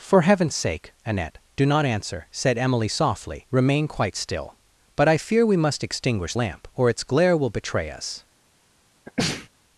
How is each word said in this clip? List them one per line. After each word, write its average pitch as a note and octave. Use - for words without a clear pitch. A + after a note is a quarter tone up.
"For F#3
heaven's F3
sake, -
Annette, F#2+
do C#3
not C#3+
answer," G2+
said B2
Emily B2
softly, G2+
"remain C#3
quite A2
still; -
but D3
I D#3
fear A3+
we G#3
must D#3
extinguish G#2
lamp, G#2+
or B2
its -
glare F3
will C#3
betray F#2
us." -